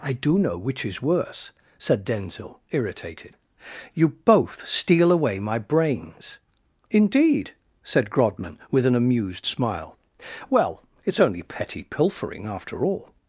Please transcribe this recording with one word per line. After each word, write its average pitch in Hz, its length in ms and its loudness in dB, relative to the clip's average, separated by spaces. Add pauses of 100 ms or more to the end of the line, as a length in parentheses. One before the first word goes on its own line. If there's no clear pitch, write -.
"I 139 100 -4
do 147 260 2
know 113 180 0
which 123 260 -6
is 98 180 -6
worse," - 500 -4 (260)
said 107 260 0
Denzil, 101 560 -6 (120)
irritated. 95 680 -6 (560)
"You 160 160 2
both - 580 2
steal 170 440 4
away 143 260 2
my 107 220 -2
brains." - 800 -2 (500)
"Indeed?" 214 640 2 (320)
said - 260 0
Grodman, 107 480 0 (140)
with 131 140 2
an 127 100 4
amused 120 520 0
smile. 98 520 -4 (520)
"Well, 143 340 2 (200)
it's - 160 -2
only 87 240 2
petty - 400 -8
pilfering, - 640 -2
after 107 400 -6
all. 190 240 -4 (180)